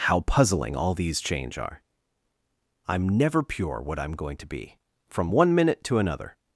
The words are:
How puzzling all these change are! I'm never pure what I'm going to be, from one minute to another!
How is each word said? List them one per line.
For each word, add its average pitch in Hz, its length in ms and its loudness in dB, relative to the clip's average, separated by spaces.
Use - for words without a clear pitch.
How 87 160 2
puzzling 80 560 2
all 85 180 0
these 85 280 -2
change 67 380 -4
are! - 240 -8
I'm 92 220 0
never 147 340 4
pure 73 380 -4
what 69 180 -6
I'm 73 140 -6
going 73 240 -6
to - 100 -18
be, 64 300 -12
from 87 240 -2
one 170 240 4
minute 165 300 2
to 123 120 0
another! 92 400 -2